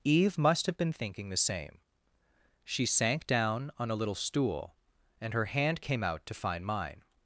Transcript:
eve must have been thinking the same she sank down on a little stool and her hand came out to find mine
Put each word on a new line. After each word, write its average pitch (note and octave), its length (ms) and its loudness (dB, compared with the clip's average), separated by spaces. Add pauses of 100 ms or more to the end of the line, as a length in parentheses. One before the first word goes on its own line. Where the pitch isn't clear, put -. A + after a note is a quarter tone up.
eve E3+ 320 4
must D#3 300 4
have F3+ 120 -2
been E3 160 0
thinking G2+ 360 -8
the F#2 80 -2
same F2 400 0 (840)
she - 240 -2
sank A#2 400 2
down A#2 500 0
on A#2 140 -2
a A2+ 40 0
little G#2+ 200 -2
stool G#2+ 600 -2 (440)
and A2+ 140 -6
her A2 120 2
hand C#3+ 360 -2
came B2 220 -2
out E2 220 -2
to - 80 -8
find F2+ 320 -4
mine F2+ 380 -4 (220)